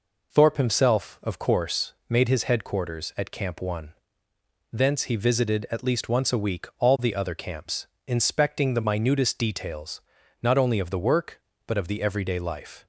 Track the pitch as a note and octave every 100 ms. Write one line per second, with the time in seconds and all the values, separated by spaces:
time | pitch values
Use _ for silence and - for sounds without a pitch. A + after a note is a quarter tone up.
0 | _ _ _ - D3+ - B2 - C3 A2
1 | - - A2+ - - G2+ E2 - - _
2 | _ A#2 A#2+ B2+ - A#2+ - G2 E2+ D#2+
3 | - - G2 - F#2 E2 F2+ E2+ D#2+ -
4 | _ _ _ _ _ _ _ A2+ C3+ C#3+
5 | - A2+ A2+ A#2 A2 G#2+ G#2+ A#2 B2+ A#2+
6 | - A#2+ C3 A#2 G2+ F2+ - _ B2 C3
7 | A#2+ G2 F#2 E2 - D#2+ - - - _
8 | - A#2+ - - D3 - C3+ A#2 G#2+ G#2+
9 | A2+ C#3 B2 - A2+ - F2+ D#2 D#2 -
10 | _ _ _ _ A#2 C3 B2+ A2 F2+ F2+
11 | G2+ E3 - - _ _ - G#2 F2+ G#2
12 | G#2 G2 F#2 F2+ F2 D2+ - -